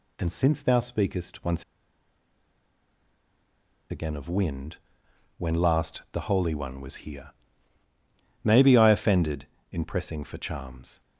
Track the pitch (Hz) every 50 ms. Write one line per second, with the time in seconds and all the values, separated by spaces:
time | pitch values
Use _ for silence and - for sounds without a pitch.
0 | _ _ _ - 98 85 - - - 143 151 - - - 123 120 - - - -
1 | 101 90 - 92 - - - - - 87 87 87 - _ _ _ _ _ _ _
2 | _ _ _ _ _ _ _ _ _ _ _ _ _ _ _ _ _ _ _ _
3 | _ _ _ _ _ _ _ _ _ _ _ _ _ _ _ _ _ _ 87 78
4 | 82 80 78 73 71 80 87 101 98 80 71 67 67 78 - _ _ _ _ _
5 | _ _ _ _ _ _ _ _ 87 82 82 82 87 85 80 80 80 - - -
6 | - _ - 85 - - 101 95 90 85 80 73 69 65 65 69 67 67 - -
7 | - 78 71 71 67 67 _ _ _ _ _ _ _ _ _ _ _ _ _ _
8 | _ _ _ _ _ _ _ _ - 107 107 123 135 135 127 117 113 110 107 -
9 | - 113 98 92 85 78 73 69 - _ _ _ _ _ - 87 80 - - 92
10 | - - 80 76 73 - - - - - 82 71 67 65 64 64 64 - - -
11 | _ _ _